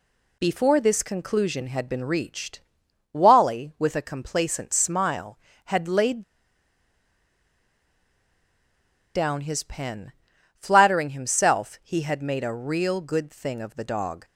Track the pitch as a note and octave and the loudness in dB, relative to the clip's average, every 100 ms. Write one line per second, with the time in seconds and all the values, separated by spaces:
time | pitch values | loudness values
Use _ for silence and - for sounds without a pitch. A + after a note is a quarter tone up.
0 | _ _ _ _ F3 - B3+ D4 A3 G#3+ | _ _ _ _ -2 2 2 4 2 0
1 | - F#3+ - G#3+ G3 C#3 B2+ C3 B2 B2+ | -4 -8 -4 -2 -2 -4 -6 -6 -6 -6
2 | B2+ E3 B2 - - - _ _ _ _ | -2 -4 -4 -10 -12 -14 _ _ _ _
3 | _ D3 F#3+ B3+ D3+ A#2 D3 _ D#3 D3+ | _ 4 8 8 6 -2 -10 _ -2 -2
4 | - C#3 - F3 E3 - - - - F3 | -6 -12 -4 -2 -2 -4 -2 -2 0 0
5 | F#3+ B2+ G#2 - _ _ - F#3+ E3 F#3 | 0 -2 -10 -20 _ _ -4 -4 0 2
6 | A3+ A#3 - _ _ _ _ _ _ _ | 2 -2 -12 _ _ _ _ _ _ _
7 | _ _ _ _ _ _ _ _ _ _ | _ _ _ _ _ _ _ _ _ _
8 | _ _ _ _ _ _ _ _ _ _ | _ _ _ _ _ _ _ _ _ _
9 | _ F3+ D#3 C#3+ D3 D3+ - - C3 G#2+ | _ -4 -2 -4 -6 -8 -8 -10 -8 -8
10 | - _ _ _ _ _ - G3 G3 F3+ | -14 _ _ _ _ _ 6 8 8 4
11 | D3 C#3 B2+ - F3+ A2 G#2+ - _ E3+ | -2 -6 -4 2 4 2 -2 -16 _ -6
12 | D3+ C#3+ C#3+ C3+ A#2+ A#2 C3 D#3+ F3+ F#3 | -4 -6 -4 -4 -4 -6 -6 -2 -2 -4
13 | D3 D#3 D3+ - C#3+ A#2+ A2 - A2+ A2 | -2 -4 -4 -10 -8 -8 -10 -10 -6 -4
14 | F#2 E2+ - | -4 -8 -16